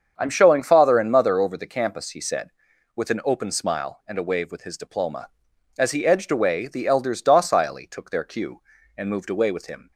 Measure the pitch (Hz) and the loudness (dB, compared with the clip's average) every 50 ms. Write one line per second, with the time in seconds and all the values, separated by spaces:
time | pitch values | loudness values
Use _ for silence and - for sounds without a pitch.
0 | _ _ _ - 123 139 - - 202 175 151 139 - - 170 160 151 135 123 117 | _ _ _ -6 -6 -6 4 6 6 6 6 4 4 4 6 6 8 6 4 2
1 | 107 110 120 131 120 110 92 92 98 92 90 87 85 - - 131 117 107 - 85 | 2 4 2 4 4 4 2 2 0 0 -2 -10 -14 -10 -6 -4 -4 -4 -4 -8
2 | - - - 80 - - - - - - _ _ _ _ _ _ _ _ _ - | -12 -12 -12 -10 -8 -6 -6 -6 -8 -10 _ _ _ _ _ _ _ _ _ -8
3 | 113 - 113 107 - 139 131 - 113 98 - - - 92 82 76 67 69 - _ | -4 -2 -4 -2 0 -2 -2 -2 -4 -8 -6 -4 -4 -2 -4 -4 -6 -8 -12 _
4 | _ - 104 95 87 90 92 87 85 80 87 82 - 92 85 - - _ - 104 | _ -8 -8 -6 -4 -2 -2 -2 -4 -6 -10 -14 -14 -14 -14 -14 -16 _ -6 -4
5 | 92 82 71 65 - - _ _ _ _ _ _ _ _ _ - 131 127 - 147 | -4 -4 -6 -10 -14 -16 _ _ _ _ _ _ _ _ _ -2 -2 -2 -2 -2
6 | 139 143 180 190 196 - 151 120 107 92 82 85 117 135 - 127 - - 135 135 | 2 2 2 2 0 -4 -2 0 0 0 0 -2 -6 -8 -10 -6 0 0 0 0
7 | 127 131 117 - _ 135 143 170 165 - - 90 80 67 67 65 65 _ - - | 0 -4 -6 0 _ 6 6 6 4 4 0 2 0 0 -6 -12 -16 _ -16 -16
8 | - - - 85 78 _ - 117 95 69 64 _ _ _ _ _ _ _ _ - | -12 -6 -6 -6 -6 _ -8 -8 -8 -8 -10 _ _ _ _ _ _ _ _ -8
9 | 101 101 104 101 90 - 95 95 113 104 92 85 - - 76 67 - _ _ | -6 -4 -4 -6 -4 -6 -2 0 0 0 -2 -6 -10 -12 -16 -16 -18 _ _